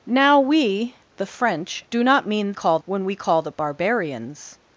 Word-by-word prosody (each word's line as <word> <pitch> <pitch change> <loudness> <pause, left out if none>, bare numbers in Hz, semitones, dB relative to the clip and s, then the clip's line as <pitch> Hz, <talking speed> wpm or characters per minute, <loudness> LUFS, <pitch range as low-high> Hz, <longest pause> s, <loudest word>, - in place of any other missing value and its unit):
Now 275 +4 +5
we, 250 -5 +1 0.2
the 195 - -4
French 190 -6 -3
do 235 +1 0
not 270 -2 +4
mean 210 -1 -2
call 165 -4 0
when 195 +1 -4
we 195 +1 -3
call 165 -4 0
the 150 -2 -9
Barbarians. 150 - -4
200 Hz, 165 wpm, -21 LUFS, 160-240 Hz, 0.2 s, Now